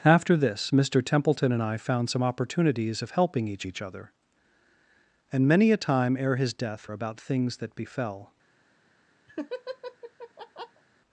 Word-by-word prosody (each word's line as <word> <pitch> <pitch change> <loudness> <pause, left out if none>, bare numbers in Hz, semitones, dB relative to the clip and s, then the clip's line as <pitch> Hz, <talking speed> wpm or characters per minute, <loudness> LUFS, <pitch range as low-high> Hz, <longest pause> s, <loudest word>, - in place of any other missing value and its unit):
After 170 +3 +7
this 130 -6 0
Mister 135 -1 +4
Templeton 145 -1 +2
and 115 -1 0
I 110 0 -2
found 120 +1 -2
some 130 0 -1
opportunities 125 -2 -1
of 120 - -7
helping 175 -10 +1
each 100 -2 -8
each 95 +2 -8
other. 95 -3 -12 1.2
And 135 0 +3
many 215 +8 +7
a - - +5
time 130 -6 +1
ere 135 -1 0
his 130 -3 0
death 110 -3 -8
about 110 +1 -8
things 125 -3 -2
that 110 -1 -11
befell. 110 -3 -8
125 Hz, 135 wpm, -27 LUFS, 110-140 Hz, 1.2 s, After